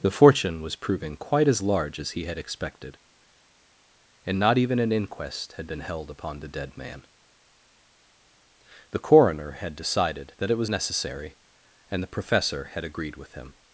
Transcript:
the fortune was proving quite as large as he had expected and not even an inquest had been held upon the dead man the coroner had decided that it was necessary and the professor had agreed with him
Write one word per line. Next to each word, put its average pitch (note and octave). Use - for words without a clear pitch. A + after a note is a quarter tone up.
the G2
fortune F#2+
was D#2+
proving D#2+
quite D3
as A2+
large F2+
as -
he E2+
had E2
expected -
and F#2+
not A2+
even B2
an A2+
inquest -
had D#2+
been D#2
held D#2
upon D2
the D2
dead C#2+
man A#2
the -
coroner D#2+
had D#2+
decided D#2+
that A2+
it A2+
was A2+
necessary -
and F#2+
the F#2
professor F#2
had D#2
agreed D2+
with -
him B1+